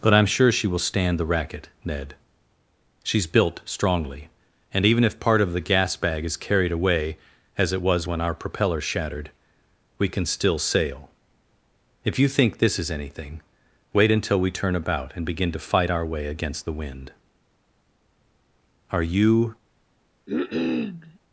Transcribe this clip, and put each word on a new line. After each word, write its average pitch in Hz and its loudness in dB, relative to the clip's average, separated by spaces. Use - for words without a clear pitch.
But 107 6
I'm 107 8
sure 127 4
she - -2
will 90 0
stand 90 0
the 82 0
racket, 80 -4
Ned. 71 -8
She's 98 -2
built - 2
strongly, 78 -2
and 98 2
even 117 6
if 110 0
part 110 2
of 90 0
the 87 -2
gas 95 0
bag 80 -2
is 80 -6
carried 92 0
away, 85 0
as 90 0
it 92 -4
was 87 0
when 85 -2
our 85 -2
propeller 90 -2
shattered, 76 -6
we 101 2
can 92 -2
still 85 0
sail. 71 -2
If 110 0
you 139 4
think 120 2
this 113 2
is 82 -4
anything, 73 -8
wait 107 6
until 107 2
we 92 2
turn 92 -2
about 80 -4
and 85 -4
begin 87 -2
to - -8
fight 90 0
our 85 0
way 78 -4
against 76 -6
the 82 -6
wind." 67 -10
"Are 87 0
you 110 2